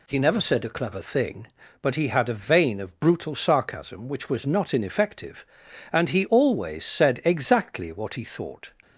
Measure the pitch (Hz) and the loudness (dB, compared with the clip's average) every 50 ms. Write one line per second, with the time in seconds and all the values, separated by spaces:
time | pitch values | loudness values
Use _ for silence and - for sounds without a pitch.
0 | _ _ - 135 135 151 202 226 - - 143 113 101 113 - - 127 104 92 95 | _ _ -2 2 2 2 2 2 0 2 0 0 0 -4 -6 -6 -6 -6 -6 -10
1 | - - - 143 117 73 - - 110 - _ _ - - _ _ - 135 127 156 | -12 -2 -2 0 0 0 -6 -12 -16 -18 _ _ -20 -20 _ _ -2 -2 0 0
2 | 156 123 113 131 117 123 113 101 95 - 156 180 170 127 104 98 98 90 _ _ | -2 2 2 2 2 2 -4 -6 0 4 4 4 4 2 0 -4 -8 -10 _ _
3 | - 160 170 165 - 160 143 - - - 156 135 - - - 82 - - - 90 | 4 4 4 4 -2 -8 -6 -2 2 4 4 2 2 -2 -10 -12 -12 -12 -14 -12
4 | 113 131 143 131 - - 135 117 - 139 160 202 180 - - 123 104 92 - - | -8 -8 -8 -8 -4 -4 -4 -2 -2 0 0 0 0 0 0 -2 -2 -2 0 0
5 | 214 202 - - - - - - - _ _ - - - - - - - - 165 | -2 -2 -2 -14 -14 -14 -14 -16 -20 _ _ -20 -20 -20 -20 -20 -12 -2 0 0
6 | 175 143 135 190 190 - 233 240 285 285 226 131 90 80 78 80 - - - - | 2 2 2 0 2 4 4 6 6 4 2 0 -2 -6 -6 -8 -8 -10 2 4
7 | 160 139 123 - - 170 180 156 127 - 247 233 - - - - 90 82 82 92 | 4 4 4 2 2 0 2 2 2 2 2 2 2 -4 -10 -8 -8 -8 -6 -8
8 | 110 - - 123 110 - - - 101 71 - _ - - _ _ _ _ _ | -8 -8 -6 -10 -10 -10 -10 -10 -10 -10 -10 _ -18 -20 _ _ _ _ _